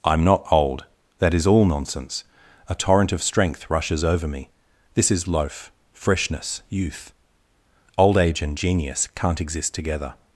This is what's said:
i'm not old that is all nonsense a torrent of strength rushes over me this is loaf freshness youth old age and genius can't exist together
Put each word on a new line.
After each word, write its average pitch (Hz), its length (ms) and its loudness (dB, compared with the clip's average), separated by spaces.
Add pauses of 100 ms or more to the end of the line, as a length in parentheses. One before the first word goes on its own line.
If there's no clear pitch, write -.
i'm 80 200 2
not 95 280 4
old 73 340 2 (340)
that 85 140 2
is 85 120 0
all 104 200 6
nonsense 69 580 -4 (440)
a - 80 -6
torrent 95 360 2
of 90 100 -4
strength - 480 -2
rushes 80 340 -2
over 82 240 0
me 69 220 -8 (460)
this 113 160 2
is 92 160 -2
loaf 76 440 -4 (220)
freshness - 760 -4
youth 95 440 -6 (840)
old 98 200 6
age 85 240 2
and 73 160 -6
genius 90 580 -2
can't 85 240 -2
exist 78 360 -6
together 76 400 -8 (200)